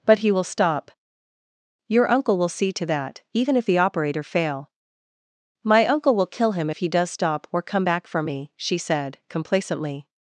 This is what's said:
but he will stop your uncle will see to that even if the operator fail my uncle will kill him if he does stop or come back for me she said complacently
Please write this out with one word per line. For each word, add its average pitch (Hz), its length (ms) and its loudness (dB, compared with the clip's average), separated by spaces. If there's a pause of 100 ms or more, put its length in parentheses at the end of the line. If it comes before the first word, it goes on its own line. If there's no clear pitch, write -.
but 220 140 6
he 214 120 2
will 185 120 0
stop 165 480 -2 (960)
your 233 220 2
uncle 233 280 2
will 175 120 0
see 190 240 -2
to 175 120 -6
that 147 360 -4 (120)
even 254 220 0
if 240 120 0
the 180 120 2
operator 156 440 0
fail 147 480 -4 (920)
my 220 220 4
uncle 285 300 2
will 190 100 2
kill 226 260 0
him 165 180 -2
if 156 100 -4
he 175 100 -4
does 175 220 0
stop 156 420 -4
or 175 100 -2
come 190 240 -2
back 175 220 -2
for 165 160 -4
me 143 340 -8
she - 220 -4
said 143 400 -4 (100)
complacently 156 800 -4 (180)